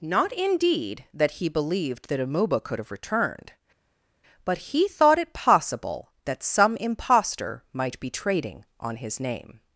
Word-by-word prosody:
Not, 195 - +1
indeed, 345 -5 0
that 150 -1 +1
he 175 - -2
believed 155 -4 -3
that 145 -3 -1
Amuba 155 +12 0
could - - -7
have - - -9
returned; - - -3 0.9
but 180 +2 -4
he 330 +7 +4
thought 315 -5 +6
it 330 -1 -3
possible - - +2
that - - -5
some 210 +2 +5
impostor 230 -1 +1
might 130 -1 -4
be 130 - -7
trading 185 - -3
on 115 -1 -7
his 110 -4 -6
name. 120 -3 -8
180 Hz, 150 wpm, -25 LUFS, -, 0.9 s, thought